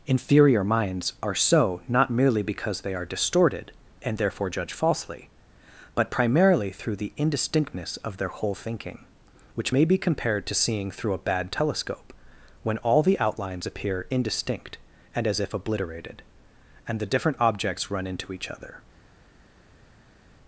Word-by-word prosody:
Inferior 135 -3 +6
minds 100 -3 0
are - - -3
so 90 -1 +4
not 125 +2 +4
merely 120 -2 +3
because 105 -1 -4
they 95 -1 -5
are 90 0 -5
distorted, 85 - +2 0.3
and 110 - -3
therefore 100 -2 -1
judge 90 - -5
falsely, - - -2 0.6
but - - +1
primarily 130 - +4
through 105 +2 -6
the 105 +1 -7
indistinctness 145 - -1
of 110 -4 -8
their 95 -1 -3
whole 100 +1 -4
thinking, 115 +3 -9 0.5
which - - -2
may 135 +4 +5
be 185 +3 +4
compared 120 - -1
to 105 - -4
seeing 100 -2 +2
through 100 +1 -3
a 95 - -7
bad 90 0 -1
telescope, 150 +5 -3 0.5
when 110 -1 -2
all 120 +6 +4
the 190 +4 +3
outlines 95 -4 -2
appear 95 -2 -5
indistinct 125 -4 -2 0.4
and 115 -2 0
as 105 - +1
if 100 +1 -4
obliterated, 95 -5 -5 0.7
and 110 -1 -3
the 105 - -4
different 130 +5 0
objects 105 -5 +1
run 95 -2 -3
into 95 +1 -7
each 95 - -7
other. - - -14
105 Hz, 150 wpm, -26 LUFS, 95-125 Hz, 0.7 s, Inferior